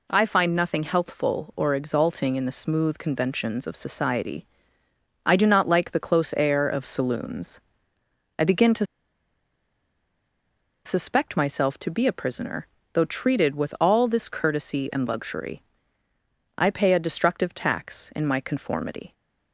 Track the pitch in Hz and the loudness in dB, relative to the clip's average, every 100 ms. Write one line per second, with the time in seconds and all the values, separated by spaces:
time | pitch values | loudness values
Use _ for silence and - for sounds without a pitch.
0 | _ 196 220 185 175 170 175 156 156 180 | _ 0 2 2 2 0 0 -2 0 0
1 | 175 - 147 - 156 - 151 139 143 151 | -2 -2 -2 -2 -6 -2 0 0 0 2
2 | 165 - 135 131 127 - - 156 160 156 | 2 2 -2 0 -4 -4 -2 0 0 -2
3 | 156 131 127 - 117 117 82 - - - | -4 -2 -2 -2 -4 -4 -6 -8 -8 -2
4 | 139 120 - 73 _ _ _ _ _ _ | 0 0 -4 -8 _ _ _ _ _ _
5 | _ _ - 185 214 202 - 170 - 160 | _ _ 0 4 6 4 4 0 0 -4
6 | - 165 160 - 147 143 143 139 - - | 2 0 2 0 2 2 0 -2 -4 -2
7 | 127 120 - - - - _ _ _ _ | -2 -2 -4 -8 -10 -14 _ _ _ _
8 | _ _ _ - 160 180 233 220 202 _ | _ _ _ 0 2 6 4 4 -2 _
9 | _ _ _ _ _ _ _ _ _ _ | _ _ _ _ _ _ _ _ _ _
10 | _ _ _ _ _ _ _ _ - 180 | _ _ _ _ _ _ _ _ -4 -2
11 | - 262 - - 143 - 139 - - 165 | 0 -2 0 0 0 2 0 0 -6 0
12 | 254 - 127 - - - - _ _ - | -2 0 -6 -4 -8 -8 -10 _ _ 0
13 | 160 - 254 254 151 143 147 - 170 220 | 0 0 0 2 2 2 -4 2 4 4
14 | 247 226 - - 160 151 - 143 135 135 | 4 0 -4 -2 0 0 -2 -4 -2 -2
15 | 123 113 - - - - _ _ _ _ | -2 -4 -6 -8 -8 -10 _ _ _ _
16 | _ _ _ _ _ - 185 - 196 180 | _ _ _ _ _ 0 0 4 4 4
17 | 165 - 170 - 180 - 147 98 - - | 0 2 0 2 -4 0 -2 -2 -6 -14
18 | - - 151 135 - 143 - - - - | -10 -4 0 -2 -2 -6 -4 -6 -6 -10
19 | - _ _ _ _ | -16 _ _ _ _